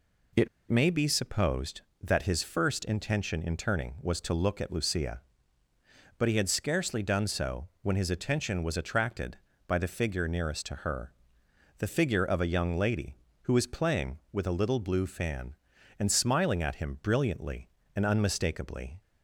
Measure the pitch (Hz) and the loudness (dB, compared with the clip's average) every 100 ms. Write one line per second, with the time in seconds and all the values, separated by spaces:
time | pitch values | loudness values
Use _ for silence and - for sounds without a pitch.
0 | _ _ _ - 113 _ _ 117 160 165 | _ _ _ 2 2 _ _ 4 4 4
1 | 147 - 127 - 85 65 69 - _ _ | 0 0 -2 2 2 2 -4 -10 _ _
2 | - 87 - 82 - - 165 - - 107 | 2 2 4 0 -2 0 0 0 -2 -4
3 | - 107 - 80 85 82 - 92 64 71 | 0 -2 0 -2 -2 -2 0 -2 -2 -4
4 | 85 87 - 85 98 - - 82 - 87 | -2 -2 0 2 2 0 -4 -2 -2 0
5 | 64 55 _ _ _ _ _ _ _ - | -2 -6 _ _ _ _ _ _ _ -20
6 | - _ 117 110 95 - - 175 175 117 | -20 _ 2 2 2 0 0 -2 -2 -4
7 | 101 98 104 - 65 62 78 _ 98 95 | 0 2 0 -2 -4 -4 -10 _ 0 2
8 | 92 87 - 147 - 92 82 80 - 113 | 2 -2 0 -2 0 -2 0 -2 -2 0
9 | 117 - 62 - _ _ - 90 90 - | 0 -4 -8 -10 _ _ -2 0 0 0
10 | 117 90 82 85 82 76 - 71 85 67 | -2 0 0 0 -2 -4 -8 -6 -4 -6
11 | 62 _ _ _ _ _ _ _ 104 - | -8 _ _ _ _ _ _ _ -2 0
12 | 160 101 95 90 87 87 87 85 107 101 | 2 2 2 2 2 2 0 0 0 -2
13 | 69 - _ _ - 123 117 - 165 123 | -8 -14 _ _ 2 2 2 -2 0 0
14 | 65 71 _ 101 95 87 107 131 95 92 | -2 -8 _ -2 0 0 0 0 0 0
15 | 95 - 85 67 64 69 _ _ - - | 0 -2 -4 -4 -8 -14 _ _ -20 -2
16 | 101 - 120 139 185 90 76 - 73 69 | 2 2 4 2 2 2 0 -2 -6 -2
17 | 104 120 135 82 76 64 - _ _ - | 0 2 2 -2 -6 -8 -10 _ _ -2
18 | 104 104 104 - 85 - 69 - 65 85 | 2 4 2 2 -2 -2 -8 -8 -10 -12
19 | _ _ | _ _